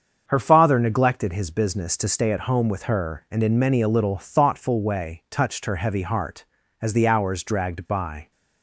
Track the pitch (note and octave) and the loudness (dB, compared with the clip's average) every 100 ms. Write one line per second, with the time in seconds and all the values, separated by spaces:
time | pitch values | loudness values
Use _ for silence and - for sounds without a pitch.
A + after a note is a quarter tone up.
0 | _ _ _ C3+ - D#3+ D#3+ B2+ A#2 A2 | _ _ _ -2 6 6 6 4 2 4
1 | B2+ B2 G#2 F#2 F2 E2 G#2 G2 E2+ - | 2 2 -4 -2 -4 -2 -2 -2 -6 -4
2 | G#2 - A2+ G2 - B2+ A#2 F#2 - G#2+ | -4 -2 -2 -2 -2 0 0 -2 -2 -2
3 | E2 D#2+ _ A2 A2 A#2 C3 B2+ G#2+ A2+ | -2 -8 _ -2 2 2 2 2 2 2
4 | G#2 G2 - - C#3+ C#3 - A#2 G#2 G2 | 0 -4 -2 2 2 0 -2 -2 -2 -4
5 | E2 D#2+ _ - B2+ - - F2+ G#2+ G2 | -6 -10 _ -4 -2 -4 -6 -4 -2 -4
6 | F2 G2+ D#2 - _ _ _ _ A2+ A2 | -4 -4 -6 -12 _ _ _ _ -4 0
7 | A2+ A2+ G2 F#2 - G#2 F#2 F2 - G2+ | 2 2 0 -4 -4 -2 -2 -6 -6 -4
8 | E2+ D2+ - _ _ _ | -4 -10 -16 _ _ _